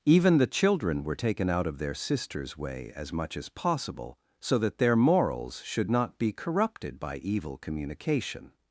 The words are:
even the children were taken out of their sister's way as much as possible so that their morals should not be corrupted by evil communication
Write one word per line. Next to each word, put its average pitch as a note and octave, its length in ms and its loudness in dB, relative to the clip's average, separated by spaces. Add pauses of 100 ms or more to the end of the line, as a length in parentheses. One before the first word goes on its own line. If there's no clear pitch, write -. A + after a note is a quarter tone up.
even E3+ 320 8
the C3 100 6
children G#2 560 2
were D2+ 120 -2
taken G2 360 0
out F2 180 0
of C#2+ 100 -6
their D2 160 -4
sister's - 640 -6
way C2 380 -8
as C#2+ 160 -8
much E2 240 -4
as D2 140 -8
possible F2 680 -6 (220)
so - 180 0
that G#2+ 200 0
their A#2+ 180 4
morals A2+ 720 2
should G#2+ 260 -2
not A#2+ 300 0
be A2 140 0
corrupted E3 680 -4
by C#2+ 180 -8
evil D#2 400 -4
communication D#2+ 960 -6 (180)